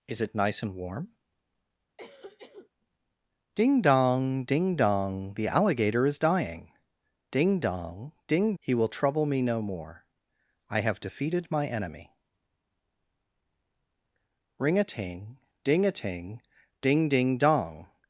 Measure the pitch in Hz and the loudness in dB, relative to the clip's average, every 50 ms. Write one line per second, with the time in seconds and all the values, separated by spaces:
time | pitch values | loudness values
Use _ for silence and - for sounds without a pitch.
0 | _ - 117 101 113 - - 107 98 107 104 - - 104 92 92 90 90 92 117 | _ -10 -4 -4 -4 -2 0 0 0 0 0 -2 -6 -6 -8 -8 -8 -8 -8 -8
1 | 180 - _ _ _ _ _ _ _ _ _ _ _ _ _ _ _ _ _ - | -10 -12 _ _ _ _ _ _ _ _ _ _ _ _ _ _ _ _ _ -20
2 | - - - - - 392 - _ 415 - - 415 - _ _ _ _ _ _ _ | -20 -20 -20 -20 -20 -20 -20 _ -20 -20 -20 -20 -20 _ _ _ _ _ _ _
3 | _ _ _ _ _ _ _ _ _ _ _ - 220 262 285 262 190 147 135 131 | _ _ _ _ _ _ _ _ _ _ _ 2 4 4 4 6 6 6 6 6
4 | 131 127 127 131 131 131 131 135 127 - 135 156 180 190 180 147 120 104 101 98 | 6 4 4 2 0 0 -2 -2 -2 0 0 0 2 0 2 2 4 4 4 2
5 | 98 98 95 95 95 98 98 113 107 101 - 156 202 208 143 120 110 104 107 120 | 0 -2 -4 -6 -6 -8 -6 -4 -4 2 2 2 4 4 2 2 2 2 2 2
6 | 127 143 143 - 160 156 180 185 127 85 82 85 95 - _ _ _ _ _ _ | 0 0 0 0 0 2 2 0 -2 -4 -8 -12 -14 -20 _ _ _ _ _ _
7 | _ _ _ _ _ _ - 131 160 190 202 180 131 101 90 90 85 85 87 95 | _ _ _ _ _ _ 0 2 2 2 2 2 0 -2 -2 -4 -6 -8 -10 -12
8 | 117 147 _ _ _ - 151 170 208 220 202 - _ - 127 117 113 110 - - | -14 -14 _ _ _ -2 0 0 2 0 -2 -4 _ -2 2 2 2 0 0 -2
9 | - 139 143 156 156 151 139 131 127 123 117 113 107 101 95 85 78 82 82 - | -2 0 0 0 0 0 0 0 0 0 0 -2 -2 -4 -6 -8 -10 -12 -16 -20
10 | _ _ _ _ _ _ _ _ _ _ _ _ _ _ 104 110 101 113 101 - | _ _ _ _ _ _ _ _ _ _ _ _ _ _ -2 0 0 0 -2 -2
11 | - - - - 139 156 170 180 175 - 160 147 147 131 117 110 98 82 76 80 | -6 -10 -6 -4 -4 -2 -2 -4 -4 -2 -2 -2 -2 -2 -4 -4 -4 -6 -8 -14
12 | - _ _ _ _ _ _ _ _ _ _ _ _ _ _ _ _ _ _ _ | -18 _ _ _ _ _ _ _ _ _ _ _ _ _ _ _ _ _ _ _
13 | _ _ _ _ _ _ _ _ _ _ _ _ _ _ _ _ _ _ _ _ | _ _ _ _ _ _ _ _ _ _ _ _ _ _ _ _ _ _ _ _
14 | _ _ _ _ _ _ _ _ _ _ _ _ 135 147 175 202 202 - - - | _ _ _ _ _ _ _ _ _ _ _ _ 0 2 2 2 0 -2 -4 -8
15 | 98 90 87 87 101 107 127 _ _ _ _ _ _ 135 147 180 196 196 - - | -8 -8 -8 -10 -12 -14 -16 _ _ _ _ _ _ 2 2 4 2 0 -2 -2
16 | - 101 90 87 85 92 110 113 _ _ _ _ _ _ _ _ - 135 143 156 | -6 -6 -6 -6 -10 -12 -14 -14 _ _ _ _ _ _ _ _ 0 2 4 4
17 | 160 151 139 127 127 131 131 123 139 151 156 131 90 82 78 80 - - _ _ | 4 4 2 2 4 2 2 2 4 4 4 2 0 -4 -10 -14 -18 -20 _ _
18 | _ | _